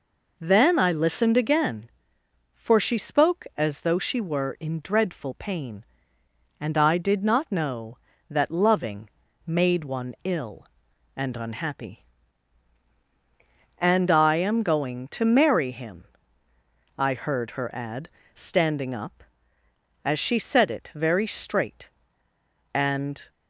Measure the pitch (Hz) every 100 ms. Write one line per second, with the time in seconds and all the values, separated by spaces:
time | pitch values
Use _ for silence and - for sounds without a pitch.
0 | _ _ _ _ 165 196 294 339 180 160
1 | 160 - 226 226 226 302 254 110 117 _
2 | _ _ _ _ _ _ - 220 - 233
3 | - - 320 349 - - 151 147 170 170
4 | - 247 185 147 135 - 156 160 - 208
5 | 214 - 139 - - 180 131 104 - _
6 | _ _ _ _ _ _ 151 151 151 175
7 | 185 202 208 240 320 180 147 120 113 -
8 | _ _ _ 147 139 165 208 202 120 101
9 | 110 _ _ _ - 165 180 175 147 131
10 | 127 - 190 170 117 95 - _ _ _
11 | _ - 135 117 113 113 160 - 110 -
12 | _ _ _ _ _ _ _ _ _ _
13 | _ _ _ _ _ _ _ _ 175 185
14 | 180 160 156 160 190 233 202 151 131 123
15 | 127 - 226 240 311 202 127 123 117 87
16 | - _ _ _ _ _ _ _ _ -
17 | 135 131 - 131 117 - 123 123 117 117
18 | 165 _ _ - - 185 160 151 131 120
19 | 120 _ - _ _ _ _ _ _ _
20 | - 151 - 233 - 254 175 110 - 151
21 | 160 180 214 - - 202 123 _ - _
22 | _ _ _ _ _ _ _ 135 139 139
23 | 143 143 - _